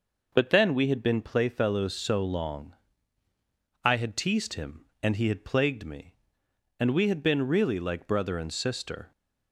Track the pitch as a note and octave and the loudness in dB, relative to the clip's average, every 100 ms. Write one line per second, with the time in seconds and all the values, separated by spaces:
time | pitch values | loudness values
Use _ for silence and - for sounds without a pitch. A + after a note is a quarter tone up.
0 | _ _ _ - B2+ F#3+ G#3+ C3 C3+ C3 | _ _ _ 0 4 4 4 2 2 2
1 | A#2+ A#2 - A#2+ A#2+ - A2 G2+ G2 - | 2 0 0 0 0 0 0 2 -2 -4
2 | - G#2 F#2+ F2+ D#2+ C#2+ D2+ - _ _ | 0 0 0 -2 -4 -6 -12 -20 _ _
3 | _ _ _ _ _ _ _ _ B2 A#2+ | _ _ _ _ _ _ _ _ 0 2
4 | A#2 - F#3 G#3+ - - C#2+ D#2+ _ _ | -2 -4 -2 -2 -2 -8 -8 -10 _ _
5 | G#2+ G#2 A2+ G#2 - C3 C#3+ B2 D#2+ C#2+ | -2 2 0 0 -2 0 0 -2 -10 -12
6 | - _ _ _ _ _ _ _ B2 C#3+ | -16 _ _ _ _ _ _ _ 0 2
7 | G#3 F3 D#3 D3 C3 F3+ G3 F#2+ F2 F2 | 2 2 0 2 2 2 2 0 -2 -6
8 | - G#2 F#2+ E2+ D#2+ - B2+ B2 - - | -2 -2 0 -4 -4 -4 -4 -4 -10 -12
9 | - _ _ _ _ | -12 _ _ _ _